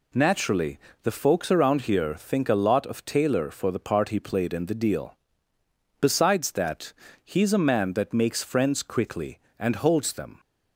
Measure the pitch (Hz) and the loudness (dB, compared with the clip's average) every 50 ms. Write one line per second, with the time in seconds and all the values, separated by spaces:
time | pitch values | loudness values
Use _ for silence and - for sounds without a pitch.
0 | _ _ _ 120 143 170 202 - - - 104 90 80 73 71 _ - - - _ | _ _ _ 2 2 2 2 0 0 0 0 0 0 -2 -6 _ -20 -20 -20 _
1 | _ 117 - - - 139 160 180 - - 190 170 147 131 143 143 120 - 104 90 | _ -6 -6 2 4 4 4 4 2 0 2 2 4 2 2 0 0 0 0 0
2 | 80 76 76 - - - - 135 131 - 110 101 101 107 120 139 - - - - | 0 -2 -6 -8 -6 -4 -4 -2 0 0 0 2 4 2 2 2 0 -4 -12 -12
3 | _ - - 143 151 151 120 90 76 71 - - - 95 90 - _ - 104 104 | _ -4 -2 0 0 2 0 0 -2 -4 -8 -4 -4 -4 -4 -4 _ 0 0 0
4 | 107 - 110 98 - - - 95 90 82 85 85 87 85 110 113 113 107 95 78 | 0 0 -2 -6 -4 -2 -2 -2 -2 -2 -4 -6 -4 -6 -4 -2 0 0 0 -2
5 | 65 - _ _ _ _ _ _ _ _ _ _ _ _ _ _ _ _ _ _ | -4 -10 _ _ _ _ _ _ _ _ _ _ _ _ _ _ _ _ _ _
6 | - 139 - - 165 180 202 185 139 - - 98 87 80 76 _ - - _ _ | 2 2 4 4 2 2 2 0 -2 -4 -4 -2 -4 -4 -4 _ -12 -18 _ _
7 | - - - _ _ - - 180 208 196 208 202 165 139 127 110 98 92 90 104 | -20 -20 -20 _ _ -4 0 0 2 2 2 2 2 2 2 2 0 0 0 -2
8 | 101 - - 117 113 117 - - - - - 127 131 139 139 - - - - 127 | -2 0 0 0 0 0 -2 -6 -10 -2 0 0 2 2 0 -4 -6 -4 -2 -2
9 | 113 - - 87 78 67 - _ _ _ _ _ 101 120 117 107 - 156 175 151 | -2 -2 -4 -8 -8 -8 -12 _ _ _ _ _ -4 -2 -2 2 2 2 2 2
10 | - - - - 71 57 - - _ _ _ _ _ _ _ | 0 -4 -8 -8 -12 -12 -16 -20 _ _ _ _ _ _ _